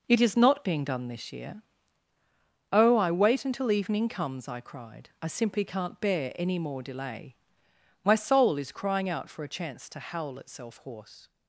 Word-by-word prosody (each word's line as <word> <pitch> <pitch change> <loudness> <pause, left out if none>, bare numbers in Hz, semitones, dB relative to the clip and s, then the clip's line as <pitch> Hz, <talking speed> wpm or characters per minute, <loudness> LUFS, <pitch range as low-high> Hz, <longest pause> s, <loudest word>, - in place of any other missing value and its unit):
It 240 -1 +6
is 235 -2 +4
not 275 +4 +6
being 160 -6 -1
done 130 -3 -4
this 120 -2 -9
year.'" 205 +5 -11 1.1
'Oh, 230 +3 +7
I 185 -6 +2
wait 210 +10 +3
until 260 -3 -1
evening 210 +2 0
comes!' 135 - -6
I 125 -2 -7
cried. 120 -3 -16
'I 160 - -4
simply 205 +3 -1
can't 180 -1 -6
bear 175 -11 -1
any 180 0 -2
more 145 -5 -5
delay. 130 -2 -9 0.7
My 210 +3 +6
soul 230 - +4
is 140 -2 -6
crying 195 -1 -2
out 175 - -5
for 155 - -10
a 145 - -8
chance 165 -8 -8
to - - -12
howl 150 -6 -7
itself 120 -3 -14
hoarse. 110 -5 -15
175 Hz, 180 wpm, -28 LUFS, 135-215 Hz, 1.1 s, Oh